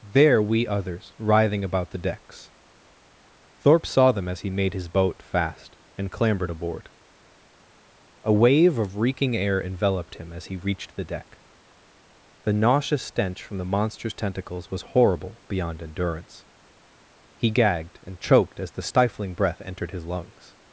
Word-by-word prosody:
There 130 +4 +6
we 115 +3 +2
others 95 -3 -5
writhing 110 -2 +3
about 95 -1 -2
the - - -7
decks. 90 - -8 1.1
Thorpe 160 +3 +6
saw 130 -1 +5
them 95 -5 -4
as 90 -1 -6
he 100 - -4
made 95 0 -1
his 95 -3 -6
boat 95 +1 0
fast - - -4 0.2
and 95 -1 -5
clambered 100 -6 0
aboard. 85 0 -7 1.3
A 110 - +2
wave 130 +8 +6
of 100 -2 -3
reeking 130 +2 +1
air 100 -3 +1
enveloped 95 -1 -2
him 85 +1 -13
as 85 +1 -11
he 95 - -8
reached 100 +2 -5
the - - -5
deck; - - -11 1.0
the 105 - +1
nauseous 130 +6 +2
stench 90 -2 -3
from 100 - -9
the 90 - -5
monster's 105 +4 -2
tentacles 95 -3 -7
was 95 - -5
horrible 100 -3 +1
beyond 85 -4 -4
endurance. 80 +1 -6 0.9
He 115 - +1
gagged 100 -8 +1
and 95 -1 -14
choked - - +4
as - - -7
the - - -8
stifling 105 -7 +1
breath 95 -2 -1
entered 90 -2 -8
his 90 -4 -8
lungs. 90 0 -10
100 Hz, 155 wpm, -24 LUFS, 90-110 Hz, 1.3 s, There